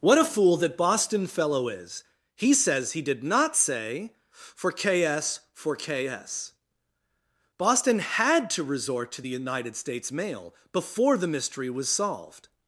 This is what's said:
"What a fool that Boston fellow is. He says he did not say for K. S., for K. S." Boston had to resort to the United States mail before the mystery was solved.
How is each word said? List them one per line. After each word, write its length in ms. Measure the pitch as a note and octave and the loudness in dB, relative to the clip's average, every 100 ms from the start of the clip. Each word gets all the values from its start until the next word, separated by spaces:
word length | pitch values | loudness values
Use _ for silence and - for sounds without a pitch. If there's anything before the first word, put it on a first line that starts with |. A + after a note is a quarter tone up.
"What 160 | E3 C#4+ | 6 6
a 80 | |
fool 320 | D#4 G#3+ F#3 E3+ | 6 4 4 4
that 200 | E3+ - | 0 2
Boston 480 | F3 G#3+ - G#3 | 2 2 0 -2
fellow 440 | F3+ - D3+ C#3 A#2+ | -2 0 0 0 -2
is. 340 | F#2+ F2 - _ _ _ | -6 -12 -16 _ _ _
He 180 | _ B3 | _ 4
says 380 | C#4+ - C3+ B2 | 4 4 0 -2
he 100 | D#3+ | -4
did 220 | C#3 B2+ | -4 -4
not 320 | C#3 A3+ D#4 | 0 2 2
say 560 | - - B2 A2 C3+ A3+ _ _ | 0 0 -2 -4 -6 -10 _ _
for 420 | - - - F#3 | -20 -20 -4 -4
K. 320 | - G#3 F3+ | 0 0 2
S., 360 | E3 D3+ - - _ | 2 0 -4 -8 _
for 220 | - D#3 | -8 -6
K. 320 | C#3+ - C#3 C3 | -4 -4 -4 -4
S." 460 | A2+ - - - _ _ _ _ _ _ _ _ _ _ _ | -6 -10 -10 -12 _ _ _ _ _ _ _ _ _ _ _
Boston 420 | G3 - C4 A3 | 2 4 4 0
had 500 | - - A#3+ E4 A#3 | 0 0 4 4 2
to 120 | - | -4
resort 480 | C#3 C#3 C#3 B2 A#2+ | -2 -4 -2 -4 -4
to 80 | - | -8
the 100 | B2+ | -8
United 460 | B2+ B2+ C3 A#2+ | -6 -4 -4 -6
States 360 | A2 - A#2+ - | -8 -8 -8 -6
mail 440 | C#3+ G3+ A2+ F2 _ _ | -6 -6 -8 -12 _ _
before 440 | F#3 - - C4 B3 | -4 -4 2 4 4
the 100 | F3 | 2
mystery 420 | C#3+ - - C3 | -2 -4 -6 -6
was 200 | B2+ C3 | -4 -2
solved. 600 | - G3+ G#2+ D#2+ - _ _ | 0 -2 -4 -12 -20 _ _